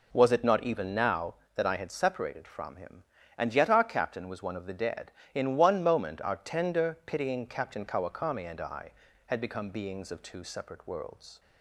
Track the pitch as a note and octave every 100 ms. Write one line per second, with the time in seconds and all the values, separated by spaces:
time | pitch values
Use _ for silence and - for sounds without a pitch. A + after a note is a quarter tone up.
0 | _ B2 A#2+ A#2+ A#2+ G#2+ B2 A2 F#2+ G2+
1 | A#2+ E2+ E2+ - _ - G2 F#2 F#2 -
2 | F#3 - D#2+ D2+ - - D#2 D2 F2+ -
3 | _ _ - - A#2 A#2+ D#3 A3+ A3+ B2
4 | E2 - F#2 F#2 F#2+ F2+ F2 F#2 A2+ -
5 | - - - C#3 C3+ C3+ E3+ G3 E3+ D#3+
6 | D#2+ D#2+ - - - E3 F3+ E3+ E3 D#3+
7 | - D3+ C3+ B2+ A#2 - B2 G#2 G2+ G#2
8 | F2 - D#3+ B2 F2 D#2+ D2+ D2 - _
9 | - _ _ B2 A#2 A#2 G2+ G#2+ G2 F#2+
10 | F2+ E2+ - F#2 E2+ - - E2+ - F2
11 | - - - - _ _